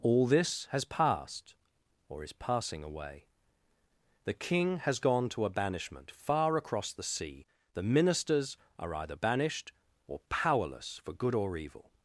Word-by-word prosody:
All 120 +2 +6
this 150 +7 +4
has 135 0 +1
passed, - - 0 0.6
or 75 - -10
is 75 - -11
passing 115 -11 -2
away. 75 -2 -11 1.0
The - - -2
king 175 +1 +1
has 140 -5 +1
gone 125 -2 +3
to 110 - -1
a - - +1
banishment 90 -8 -4
far 155 +2 +2
across 155 - -3
the - - -12
sea, 70 -2 -4 0.3
the 85 - -4
ministers 150 - +3 0.2
are 85 0 -6
either 75 0 -6
banished 130 +8 0 0.3
or 70 +1 -9
powerless - - 0
for - - -8
good 125 -1 -1
or 100 -5 0
evil. 75 -2 -11
120 Hz, 150 wpm, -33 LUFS, -, 1.0 s, All